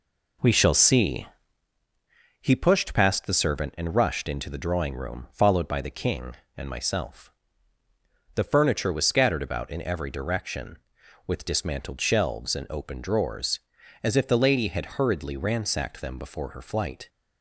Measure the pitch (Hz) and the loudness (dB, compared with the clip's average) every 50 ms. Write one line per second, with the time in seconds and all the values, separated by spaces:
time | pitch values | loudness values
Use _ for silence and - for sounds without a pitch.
0 | _ _ _ _ _ _ _ _ - 123 110 - - 87 82 - - - 135 127 | _ _ _ _ _ _ _ _ 4 4 6 6 6 6 6 6 6 6 6 4
1 | 104 76 62 - - - _ _ _ _ _ _ _ _ _ _ _ _ _ _ | 4 2 0 -6 -8 -12 _ _ _ _ _ _ _ _ _ _ _ _ _ _
2 | _ _ _ _ _ _ _ _ - - 131 127 - 170 196 185 - - - - | _ _ _ _ _ _ _ _ 2 2 2 4 6 4 4 4 2 -2 2 4
3 | 98 98 - - - - 95 - - 80 73 69 73 69 - - 85 85 82 113 | 4 4 4 0 -4 -2 -2 0 0 0 0 0 -4 -6 -4 -6 -6 0 2 2
4 | 113 80 - - - - 73 71 - 71 69 69 69 85 87 87 82 71 64 62 | 2 2 0 -4 -4 -4 -4 -4 -6 -6 -8 -6 -2 -2 0 0 0 -2 -4 -6
5 | 65 57 60 62 60 - _ - 104 104 95 87 80 - 73 71 65 67 - - | -8 -8 -8 -10 -12 -14 _ 4 4 6 6 4 0 0 -4 -4 -4 -6 -10 -4
6 | - 123 95 65 62 62 58 - _ _ _ - 71 69 62 58 - - - 92 | -4 -4 -4 -4 -8 -12 -14 -16 _ _ _ -10 -8 -8 -8 -6 -6 -4 -4 -4
7 | 64 55 - - - - _ _ _ _ _ _ _ _ _ _ _ _ _ _ | -4 -6 -12 -20 -20 -20 _ _ _ _ _ _ _ _ _ _ _ _ _ _
8 | _ _ _ _ _ _ - - 101 - - 147 151 147 104 - - 95 80 76 | _ _ _ _ _ _ -4 -4 -2 2 4 4 4 4 2 0 -2 -2 -2 0
9 | - - - 135 131 117 85 73 69 - - 60 64 - 71 85 - 80 87 80 | -2 0 2 2 2 2 2 -2 -4 -4 -4 -6 -4 -6 -8 -6 -4 -4 -4 -4
10 | 76 69 67 71 65 78 90 90 - - - - 57 - 80 - _ _ _ _ | -4 -6 -6 -6 -2 -2 -2 -2 -4 -6 -10 -10 -10 -12 -16 -20 _ _ _ _
11 | _ - - _ _ - 90 - - - 78 - - 82 71 67 - - 69 - | _ -20 -20 _ _ -4 -4 -4 -2 -4 -4 -2 -2 -2 -4 -4 -6 -8 -8 -4
12 | - - 117 107 92 67 53 55 64 - - 73 71 - 76 76 - - 69 64 | -2 2 2 2 2 0 -2 -6 -6 -6 -6 -6 -4 -6 -6 -8 -6 -8 -10 -8
13 | 64 90 104 110 87 60 53 50 - - - - _ _ _ _ - - - - | -4 0 0 0 0 0 -4 -6 -4 -4 -4 -6 _ _ _ _ -20 -20 -16 -4
14 | - 113 107 135 127 - 123 117 127 139 139 127 113 98 - 92 - - - - | -2 2 2 2 4 4 2 4 6 4 4 2 0 -2 -2 -4 -6 -4 -4 -2
15 | 139 123 98 73 78 73 69 67 76 104 117 117 107 - - 85 67 57 - - | 0 0 0 0 -2 -8 -6 -4 -2 -2 -2 -2 -2 -2 -2 -4 -4 -6 -6 -10
16 | - 65 62 62 65 - - - 71 64 - 64 - - - 107 101 71 62 _ | -8 -8 -8 -8 -10 -10 -6 -8 -8 -8 -8 -14 -12 -4 -4 -2 -2 -2 -6 _
17 | - _ _ _ _ _ _ _ | -18 _ _ _ _ _ _ _